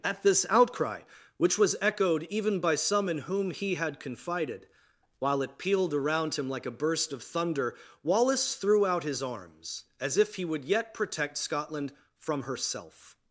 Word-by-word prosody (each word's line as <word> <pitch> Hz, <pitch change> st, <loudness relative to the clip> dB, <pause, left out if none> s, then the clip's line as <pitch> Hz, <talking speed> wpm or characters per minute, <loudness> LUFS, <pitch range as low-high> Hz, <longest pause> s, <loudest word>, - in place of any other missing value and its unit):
At -, -, -2 dB
this 395 Hz, -1 st, +6 dB
outcry, -, -, +4 dB, 0.4 s
which -, -, +3 dB
was 415 Hz, -, +5 dB
echoed 195 Hz, -6 st, +2 dB
even 210 Hz, +2 st, -1 dB
by 170 Hz, -2 st, +3 dB
some 200 Hz, +6 st, +2 dB
in 165 Hz, -3 st, -1 dB
whom 190 Hz, +5 st, -2 dB
he 195 Hz, +1 st, -2 dB
had 160 Hz, -4 st, -3 dB
confided, 160 Hz, +5 st, -5 dB, 0.5 s
while 140 Hz, 0 st, +1 dB
it 135 Hz, +1 st, -7 dB
pealed 190 Hz, -3 st, +1 dB
around 155 Hz, +2 st, 0 dB
him 145 Hz, -3 st, -3 dB
like 130 Hz, -2 st, -5 dB
a -, -, -3 dB
burst 160 Hz, +5 st, 0 dB
of 130 Hz, -5 st, -8 dB
thunder, 165 Hz, -7 st, -2 dB, 0.3 s
Wallace 260 Hz, -, +3 dB
threw 205 Hz, -1 st, +4 dB
out 180 Hz, -2 st, +1 dB
his 140 Hz, -3 st, -3 dB
arms, 85 Hz, -10 st, -9 dB
as 135 Hz, +5 st, -1 dB
if 210 Hz, 0 st, +4 dB
he 185 Hz, -2 st, -4 dB
would 155 Hz, -5 st, -4 dB
yet 220 Hz, +6 st, 0 dB
protect 150 Hz, -9 st, -2 dB
Scotland 145 Hz, -2 st, -3 dB, 0.3 s
from 150 Hz, -4 st, -3 dB
herself. 130 Hz, -1 st, -6 dB
160 Hz, 170 wpm, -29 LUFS, 140-200 Hz, 0.5 s, this